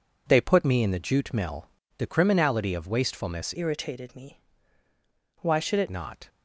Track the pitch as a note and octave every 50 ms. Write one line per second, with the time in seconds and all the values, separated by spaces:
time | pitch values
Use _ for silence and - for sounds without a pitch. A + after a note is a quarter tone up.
0 | _ _ _ _ _ - C3+ B2 - - F#3 F3+ - C#3+ B2+ B2 A2+ G2+ F#2 F2
1 | - - B2+ C#3 C3 - - A2 F#2 D2+ C2 C#2+ - _ _ _ _ _ _ -
2 | B2 - - D#3+ F3 G3+ G3+ F3+ D#3 C#3+ A#2+ A2+ G2 G2 F2 E2+ D#2+ F2+ G#2+ B2
3 | B2+ - - - A2+ F2+ E2+ E2+ E2 - - E3+ F3 D#3+ D3+ - - - C3 A#2+
4 | B2+ B2 - B2+ C3 C#3 - _ _ _ _ _ _ _ _ _ _ _ _ _
5 | _ _ _ _ _ _ _ _ - E3+ D#3 D#3 - - - G3+ G2 - F#2+ F2+
6 | D#2+ - G#2+ _ - - _ _